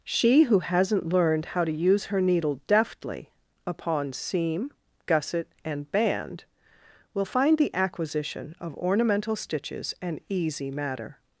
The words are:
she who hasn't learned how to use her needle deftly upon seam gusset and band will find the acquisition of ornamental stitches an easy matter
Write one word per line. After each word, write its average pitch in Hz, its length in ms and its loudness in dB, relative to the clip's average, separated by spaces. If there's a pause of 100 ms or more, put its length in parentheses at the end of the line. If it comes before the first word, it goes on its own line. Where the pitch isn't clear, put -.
she 254 400 4
who 233 160 4
hasn't 185 500 0
learned 160 360 2
how - 180 -2
to 165 80 0
use 180 340 2
her 196 160 -2
needle 165 460 2
deftly 202 640 0 (360)
upon 151 480 -4
seam 170 580 -4 (340)
gusset 165 420 0 (160)
and 147 280 -6
band 156 540 -2 (680)
will 196 120 -2
find 285 320 2
the 302 160 0
acquisition 160 840 -4
of 156 180 -8
ornamental 208 580 0
stitches - 680 -8
an 170 180 -6 (100)
easy 160 420 -2
matter 135 460 -8 (240)